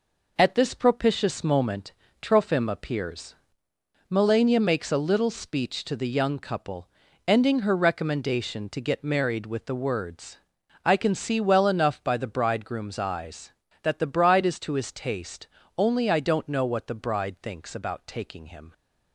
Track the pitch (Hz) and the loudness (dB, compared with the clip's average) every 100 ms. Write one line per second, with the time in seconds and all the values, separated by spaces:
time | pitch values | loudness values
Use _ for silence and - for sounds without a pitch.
0 | _ _ _ - 185 - 254 - 247 240 | _ _ _ 2 4 4 2 4 2 4
1 | 233 - 196 - 160 143 120 101 - _ | 0 2 -2 0 2 2 2 -4 -10 _
2 | _ _ - 220 - 147 113 101 - 113 | _ _ 2 2 4 0 0 -4 -4 -4
3 | 87 82 - _ _ _ _ _ _ _ | -4 -8 -16 _ _ _ _ _ _ _
4 | _ 185 208 220 240 240 202 160 - 143 | _ 2 4 4 6 4 4 2 0 -2
5 | 151 208 233 - - 143 123 - - 127 | 2 2 0 -4 -6 -4 -4 -6 -8 -4
6 | 127 135 139 143 - 113 - 92 - _ | -2 0 0 -2 -6 -8 -6 -12 -14 _
7 | _ _ - 220 262 269 208 185 170 - | _ _ 2 4 4 2 0 4 2 2
8 | 156 147 135 123 - 110 104 - 123 135 | -2 -2 -2 -2 -4 -8 -8 -6 -4 -4
9 | 147 143 131 113 107 113 - 127 135 120 | -2 -2 -2 -4 -6 -8 -6 -4 -2 -4
10 | 87 85 - - _ _ _ _ 156 196 | -6 -12 -20 -20 _ _ _ _ 2 2
11 | 214 190 - 226 196 190 202 185 151 - | 2 0 -2 0 4 4 4 4 2 0
12 | - 123 120 127 113 113 104 117 104 101 | -4 -2 -2 0 0 0 -4 -8 -6 -4
13 | 98 90 82 - - _ _ _ 156 151 | -4 -4 -8 -16 -20 _ _ _ -4 -2
14 | 147 165 175 190 185 - - 139 123 - | -2 2 4 4 2 -4 -4 -4 -4 -8
15 | 131 101 82 - - _ _ - 214 240 | -6 -6 -8 -16 -20 _ _ 0 0 2
16 | 233 160 143 160 - 143 127 117 - 113 | 2 2 2 0 0 -2 0 -2 -4 -6
17 | 120 104 98 90 113 87 - 107 95 87 | -2 -2 -4 -8 -12 -10 -12 -8 -8 -8
18 | - 123 101 87 78 82 80 _ _ _ | -10 -10 -10 -12 -16 -18 -20 _ _ _
19 | _ | _